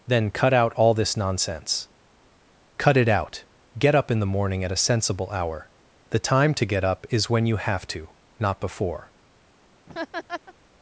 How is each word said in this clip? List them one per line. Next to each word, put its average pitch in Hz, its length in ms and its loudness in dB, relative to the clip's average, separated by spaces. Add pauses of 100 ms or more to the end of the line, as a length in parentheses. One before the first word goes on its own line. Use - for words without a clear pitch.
Then 113 240 2
cut 131 220 2
out 117 200 4
all 113 200 6
this 110 240 0
nonsense. 95 720 -4 (880)
Cut 143 200 4
it 117 120 4
out. 95 360 -2 (320)
Get 143 180 2
up 139 160 2
in 113 80 0
the 104 60 0
morning 98 380 -2
at 90 80 -4
a 92 60 -4
sensible 107 520 -2
hour. 85 400 -6 (400)
The 113 100 0
time 139 360 2
to 123 100 0
get 98 180 0
up 95 260 -2
is 113 200 -2
when 113 160 2
you 113 120 0
have 98 300 -4
to, 80 220 -12 (300)
not 98 200 0
before. 90 520 -6 (1700)